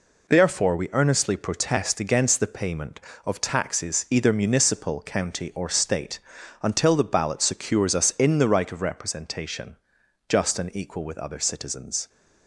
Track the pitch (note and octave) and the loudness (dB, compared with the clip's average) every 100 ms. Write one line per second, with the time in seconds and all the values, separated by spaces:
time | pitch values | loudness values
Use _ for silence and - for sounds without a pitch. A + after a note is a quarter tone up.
0 | _ _ _ D#3+ F3+ - F#2+ E2+ F#2 A#2+ | _ _ _ 6 6 4 0 2 0 2
1 | C#3+ C3+ - G2 - E2+ - A#2 - - | 4 2 0 -2 -4 -4 -2 -2 -2 -4
2 | G2+ B2 B2+ - G2+ - G2 D#2+ D2 - | 2 2 4 2 0 -2 -4 -4 -8 -12
3 | - - - F#2+ - C3 - - E2+ E2 | -20 -8 -6 -4 -2 -2 0 -4 -2 -4
4 | - B2 A#2+ G#2+ G2+ B2+ - - - D2 | 0 4 4 4 2 2 2 0 -4 -6
5 | - G2+ F2+ - F2 - F2 - - E2+ | -4 -4 -4 -6 -8 -6 -4 -2 0 -2
6 | - - - - - - A2 G#2+ D#3+ D#3+ | -4 -14 -16 -20 -20 -4 -2 2 4 4
7 | G#2+ F2+ D#2 D#2 - - - G#2+ F#2+ F2 | 2 2 0 0 -2 -4 0 2 2 2
8 | - - C#3 D#3 B2 G2+ F2+ E2+ F2 - | 0 2 2 4 4 2 0 -4 -6 -6
9 | - D#2+ D#2+ - D#2+ - B1 - _ _ | -8 -8 -8 -8 -8 -10 -12 -18 _ _
10 | _ _ _ G#2+ F2 - F2 G2+ F2 F2+ | _ _ _ 2 2 -4 -4 -6 -8 -8
11 | D#2 D#2 D2 D2+ - - C#2+ C2 B1+ - | -8 -8 -10 -6 -6 -6 -10 -10 -8 -8
12 | - _ _ _ | -8 _ _ _